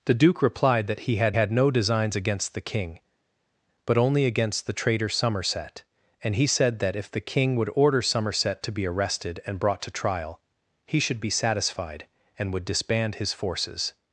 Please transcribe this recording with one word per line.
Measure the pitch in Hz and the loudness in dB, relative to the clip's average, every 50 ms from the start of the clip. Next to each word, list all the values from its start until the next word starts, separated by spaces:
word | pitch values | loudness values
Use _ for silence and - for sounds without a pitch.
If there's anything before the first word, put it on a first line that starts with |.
| _ | _
The | - 123 | 2 4
duke | 113 147 170 180 - | 6 6 6 6 4
replied | 143 120 - - 143 135 123 113 107 | 0 0 2 2 2 2 4 2 0
that | 101 107 - | -2 -4 -4
he | - - 117 | -2 -2 0
had | 98 113 107 | 2 2 2
had | 104 113 107 98 | 4 2 2 2
no | 113 120 135 143 | 2 2 2 4
designs | 123 123 101 104 117 110 110 107 98 | 4 2 2 2 2 2 0 0 -2
against | 104 95 107 101 98 - - - | -2 -2 -2 -2 -2 -6 -6 -8
the | - | -10
king, | - - - 110 92 82 82 - _ _ _ _ _ _ _ _ _ _ _ _ _ _ _ _ _ | -8 -4 -4 -4 -4 -4 -10 -14 _ _ _ _ _ _ _ _ _ _ _ _ _ _ _ _ _
but | - 117 | 2 4
only | 117 120 131 143 143 139 | 4 4 4 4 2 2
against | 127 107 120 113 107 - - - | 2 2 2 0 0 -2 -6 -6
the | - 101 | -6 -6
traitor | - - 120 113 107 110 101 | -2 0 0 2 2 0 -2
Somerset, | - - - 120 104 95 90 - - 85 80 - _ - _ _ _ _ _ _ _ _ - | -2 0 0 0 0 0 -2 -4 -4 -4 -8 -10 _ -20 _ _ _ _ _ _ _ _ -2
and | 113 101 | -2 2
he | 113 143 | 2 2
said | 139 - - 139 123 117 104 | 2 2 2 2 2 2 0
that | 101 95 92 | -2 -2 -2
if | 104 101 - | -4 -8 -6
the | - 110 | -6 -8
king | - - - 143 131 131 127 | -6 0 0 2 2 2 2
would | 117 110 98 - | 0 0 0 2
order | 139 143 147 135 127 | 4 4 4 4 2
Somerset | 110 - - 120 107 107 95 - - 101 95 - - | 0 0 0 0 0 0 -2 0 0 -2 -2 -4 -6
to | - | -6
be | 104 101 95 | -4 -2 -2
arrested | 90 87 95 98 98 - - - 87 82 - - | -2 0 0 0 0 -2 -6 -6 -8 -8 -6 -6
and | - 101 90 | -8 -4 0
brought | 107 104 98 - - | 0 0 0 0 -6
to | - | -10
trial, | - - - 107 92 87 80 78 85 _ _ _ _ _ _ _ _ _ _ | -8 -4 -2 -2 -2 -2 -4 -8 -10 _ _ _ _ _ _ _ _ _ _
he | - - 151 | -2 -2 0
should | - - 127 110 | 0 0 -4 -4
be | - 107 | -4 -4
satisfied, | - - - 117 110 101 - - - - 87 80 76 76 - _ _ _ _ _ _ | -2 0 0 0 0 0 -2 -4 -4 -6 -8 -8 -10 -14 -16 _ _ _ _ _ _
and | - 104 98 92 | -6 -4 -2 -2
would | 92 90 | -4 -4
disband | 101 95 - - - 113 113 113 110 101 | -2 -4 -4 -2 0 0 0 0 -2 -4
his | - 107 - - | -6 -6 -6 -6
forces. | - - 95 82 - - - 92 - - - - _ _ _ | -4 -4 -4 -4 -4 -6 -8 -6 -8 -8 -8 -8 _ _ _